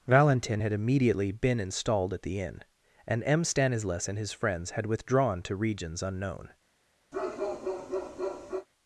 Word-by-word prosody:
Valentin 125 Hz, -5 st, +6 dB
had 110 Hz, -1 st, 0 dB
immediately 110 Hz, -3 st, +3 dB
been 120 Hz, +4 st, +1 dB
installed 95 Hz, 0 st, 0 dB
at 90 Hz, -, -7 dB
the 95 Hz, +3 st, -4 dB
inn, 90 Hz, -, -7 dB, 0.4 s
and 115 Hz, +1 st, 0 dB
M. 150 Hz, +4 st, +4 dB
Stanislas 115 Hz, -, +1 dB
and 95 Hz, +2 st, -4 dB
his 105 Hz, -2 st, -4 dB
friends 90 Hz, -6 st, -2 dB
had 110 Hz, -1 st, -4 dB
withdrawn 110 Hz, -1 st, +2 dB
to 100 Hz, -, -4 dB
regions 95 Hz, -6 st, -3 dB
unknown. 95 Hz, +1 st, -6 dB
105 Hz, 130 wpm, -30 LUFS, 95-120 Hz, 0.4 s, Valentin